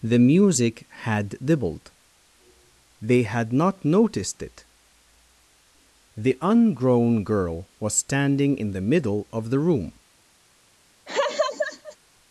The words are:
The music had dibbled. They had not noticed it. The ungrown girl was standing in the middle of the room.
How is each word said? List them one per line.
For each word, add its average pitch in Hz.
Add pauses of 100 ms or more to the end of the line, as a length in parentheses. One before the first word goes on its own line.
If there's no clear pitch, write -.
The 120
music 131
had 104
dibbled. 117 (1080)
They 123
had 113
not 170
noticed 170
it. - (1500)
The 117
ungrown 127
girl 90 (100)
was 107
standing 139
in 104
the 95
middle 107
of 113
the 135
room. 147 (2250)